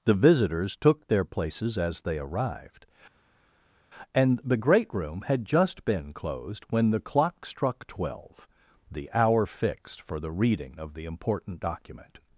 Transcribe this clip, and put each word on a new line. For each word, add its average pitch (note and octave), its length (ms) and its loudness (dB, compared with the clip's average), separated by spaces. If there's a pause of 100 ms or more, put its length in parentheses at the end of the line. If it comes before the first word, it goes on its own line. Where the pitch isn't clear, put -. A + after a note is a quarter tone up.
The A2+ 100 6
visitors G2 600 4
took - 320 2
their G2 180 2
places G#2 520 -4
as E2+ 240 -2
they D#2+ 160 -2
arrived, E2 720 -6 (1300)
and C3 320 4
the B2 120 2
great D#3+ 360 2
room F2 360 -4
had B2+ 180 -2
just F3+ 400 0
been D#2+ 260 -2
closed D#2 560 -8
when A2+ 220 2
the A2 100 0
clock - 460 -2
struck - 420 -6
twelve, - 580 -10 (460)
the C#2+ 200 -8
hour A2+ 340 4
fixed - 560 -6
for D#2+ 180 -8
the D#2 120 -6
reading E2+ 460 0
of D#2 160 -10
the D#2+ 120 -12
important F2 540 -6
document. - 580 -10 (200)